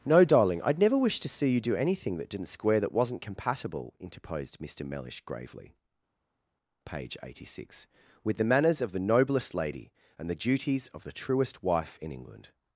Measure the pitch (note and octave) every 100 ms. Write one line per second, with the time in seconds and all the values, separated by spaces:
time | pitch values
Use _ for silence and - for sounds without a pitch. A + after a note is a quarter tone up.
0 | C3+ E3 F3 C#3 G2 F2 B2 D3+ G#3 C4+
1 | B3+ - - - C#3 B2 A#2+ F#2+ D3+ F#3+
2 | - E2+ - G2 F2 - G#2+ G#2+ G2+ G#2+
3 | A#2+ B2 - F#2+ B2+ C3+ G#2+ D2+ B1 _
4 | F2+ - - D#2 C2+ - D2 - C#2 C#2+
5 | B1 - - A#1+ B1 G#1 G1+ _ _ _
6 | _ _ _ _ _ _ _ _ - D2+
7 | B1 - - - - - - - - _
8 | _ _ G#2+ G#2 A2 C3 D#3+ D#3+ - F#2
9 | F#2+ A#2 C3 C3+ - F2+ D#2 C2+ A1 _
10 | _ - E2 E2+ A#2+ C3 - C3+ - -
11 | D2 - - C3 C3 - F#2 E2+ D#2+ -
12 | D#2+ C2 A#1+ G#1+ G#1 _ _